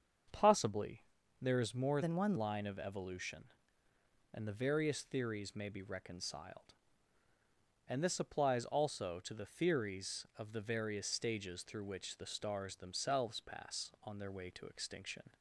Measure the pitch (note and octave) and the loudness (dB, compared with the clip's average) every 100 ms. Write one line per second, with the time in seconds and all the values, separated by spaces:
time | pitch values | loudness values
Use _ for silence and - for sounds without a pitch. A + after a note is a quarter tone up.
0 | _ _ - - G#3 G#3 A2 G#2 A2 - | _ _ -16 8 10 10 4 0 -4 -8
1 | - _ _ _ B2+ B2+ A2+ B2+ C3+ D3 | -20 _ _ _ 2 4 2 0 2 4
2 | E3 E3+ G#3 D#3+ G#2+ G#2 G2+ G2 G2 G2 | 2 2 2 2 2 0 -2 -4 -4 -4
3 | F#2 F#2 - - - - _ _ _ _ | -4 -4 -6 -8 -16 -20 _ _ _ _
4 | _ _ _ - G#2+ G2+ C3 D3+ D#3 C#3 | _ _ _ -6 -6 0 2 4 4 0
5 | - C3+ A#2+ G#2+ G2 G#2 G2+ G2 F#2+ F#2 | -2 0 0 -2 -4 -6 -6 -6 -6 -8
6 | - F2+ - C#2 F2 - - - _ _ | -6 -6 -6 -6 -10 -14 -18 -20 _ _
7 | _ _ _ _ _ _ _ _ - B2+ | _ _ _ _ _ _ _ _ -4 0
8 | F3 - E3 - C#3 B2 - C#3+ D3+ - | 0 0 -2 2 4 4 2 2 2 0
9 | F#2+ F2 - A2+ B2+ - E3+ D3+ G#2 F#2+ | -4 -4 -8 -8 -10 2 4 4 2 -4
10 | G2 - - - G#2+ A2 G#2 A2+ A2 G#2 | -6 -6 -8 -10 -6 -4 0 0 0 -2
11 | - - A#2+ A2 G2 F2 - A2 G2+ F#2 | -2 0 0 0 -2 -8 -6 -6 -4 -4
12 | - - G2 - G#2+ G2+ G2 F#2 F2+ - | -6 -8 -8 -4 -2 -2 -2 -8 -6 -2
13 | - C3+ A2+ - - - - - - - | 2 2 2 -4 -8 -12 -6 -6 -6 -10
14 | - G#2 G2+ F#2+ F2+ - - - - G2 | -10 -6 -6 -6 -8 -10 -12 -8 -8 -6
15 | - - - - | -8 -10 -14 -20